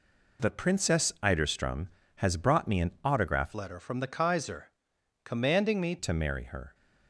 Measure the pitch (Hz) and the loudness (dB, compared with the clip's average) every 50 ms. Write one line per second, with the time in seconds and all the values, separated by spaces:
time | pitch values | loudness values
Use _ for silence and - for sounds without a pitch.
0 | _ _ _ _ _ _ _ - - 208 - - - 185 190 202 - - 165 165 | _ _ _ _ _ _ _ -2 -2 -2 -2 0 0 0 0 2 2 2 4 4
1 | - - - - - 101 92 78 76 71 - - - 64 64 71 85 - - _ | 2 0 -2 0 2 2 4 4 2 0 0 -2 -4 -4 -2 -4 -6 -8 -10 _
2 | _ _ _ - - 95 87 85 - 127 147 165 - - 104 90 85 87 - - | _ _ _ -2 0 0 0 2 2 4 4 4 2 0 0 2 2 0 -2 -4
3 | - 139 143 123 95 73 71 69 69 - - - 196 - 90 - - - 127 127 | -2 0 0 0 0 0 0 0 0 -2 -6 -10 -8 -8 -12 -14 -10 -6 -6 -6
4 | 135 131 - - 165 170 175 170 - - 87 76 - _ _ _ _ _ _ _ | -6 -6 -2 -2 0 0 0 0 -2 -6 -10 -12 -14 _ _ _ _ _ _ _
5 | _ _ _ _ _ - 123 120 120 135 160 196 208 220 220 196 175 170 175 - | _ _ _ _ _ -6 -4 0 2 2 4 4 2 2 0 0 0 -2 -4 -4
6 | - - 87 80 78 73 67 65 60 - - 67 - - _ _ _ _ _ _ | -4 -2 -2 0 0 -2 -2 -4 -8 -10 -12 -12 -12 -14 _ _ _ _ _ _
7 | _ | _